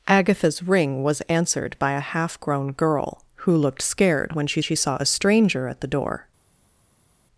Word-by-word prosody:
Agatha's 185 -4 +3
ring 160 -8 +1
was 150 0 0
answered 165 +1 -1
by 140 - +1
a 140 - -2
half 165 +3 -4
grown 140 -2 -3
girl, 150 0 -2
who 180 - +1
looked 140 -4 0
scared 165 -6 +1
when 150 -2 -2
she 155 +3 -1
she 160 +2 -1
saw 145 -3 +1
a 140 - -4
stranger 200 - +3
at - - -11
the - - -6
door. - - -4
155 Hz, 170 wpm, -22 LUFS, 140-175 Hz, -, Agatha's